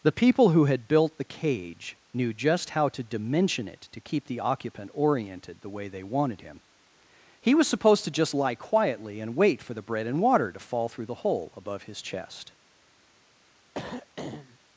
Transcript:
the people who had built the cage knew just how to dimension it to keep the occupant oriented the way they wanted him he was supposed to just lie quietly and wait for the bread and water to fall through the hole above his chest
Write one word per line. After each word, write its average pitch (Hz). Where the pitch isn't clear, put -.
the 156
people 240
who 160
had 127
built 156
the 139
cage 90
knew 123
just 143
how 151
to 131
dimension 120
it -
to -
keep -
the 120
occupant 110
oriented 107
the 104
way 101
they 95
wanted 123
him 78
he 254
was 320
supposed 214
to 160
just 156
lie 139
quietly 110
and 113
wait 165
for -
the 107
bread 110
and 139
water 196
to 98
fall 117
through 113
the 120
hole 127
above 98
his -
chest -